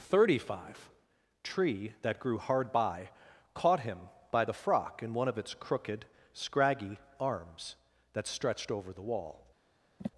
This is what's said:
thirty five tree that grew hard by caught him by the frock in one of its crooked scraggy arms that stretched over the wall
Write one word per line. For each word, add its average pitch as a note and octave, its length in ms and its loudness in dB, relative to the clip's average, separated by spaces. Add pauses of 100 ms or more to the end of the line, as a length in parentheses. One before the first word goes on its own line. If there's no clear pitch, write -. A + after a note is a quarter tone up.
thirty F#3 520 4
five - 360 -14 (540)
tree A2 580 0
that A2 180 0
grew A#2 180 0
hard C3 340 0
by F#2+ 400 0 (420)
caught F3 280 4
him F#2 280 -6 (220)
by A2+ 140 6
the A2 100 0
frock - 500 0
in A2+ 100 -6
one B2 140 2
of A2+ 100 -2
its - 160 -6
crooked - 520 -4 (280)
scraggy C3+ 640 0 (220)
arms E2+ 560 -6 (380)
that G#2+ 120 -4
stretched - 460 -2
over F#2+ 220 -4
the F#2+ 80 -12
wall G2 440 -6 (720)